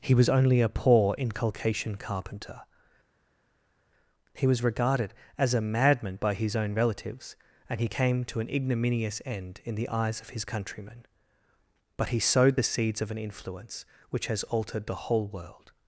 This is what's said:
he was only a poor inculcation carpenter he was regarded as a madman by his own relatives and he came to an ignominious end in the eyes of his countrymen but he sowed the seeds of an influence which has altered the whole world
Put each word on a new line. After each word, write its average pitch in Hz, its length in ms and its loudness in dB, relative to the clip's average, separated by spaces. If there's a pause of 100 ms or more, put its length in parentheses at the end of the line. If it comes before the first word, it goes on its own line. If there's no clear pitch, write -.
he 131 140 4
was 120 140 6
only 131 320 6
a 113 80 2
poor 110 500 6
inculcation 113 760 -2
carpenter - 640 -8 (1700)
he - 120 0
was 127 160 4
regarded 123 520 0 (240)
as 123 160 2
a 113 80 2
madman 113 540 2
by 104 180 0
his 104 200 -2
own 107 200 0
relatives 113 600 -2 (360)
and 120 100 -4
he 113 80 0
came 127 380 0
to - 140 -4
an 113 100 -4
ignominious 120 760 -2
end 95 400 -8
in 113 120 -6
the 113 120 -2
eyes 113 320 -2
of - 160 -18
his 110 80 -6
countrymen 107 600 -10 (920)
but - 140 -2
he 117 100 0
sowed 131 380 4
the 127 80 2
seeds 110 400 -2
of 104 80 -6
an 110 80 -6
influence 104 680 -10 (240)
which - 160 -4
has 107 200 -2
altered 110 420 -4
the - 240 -6
whole 110 160 2
world 87 460 -14 (160)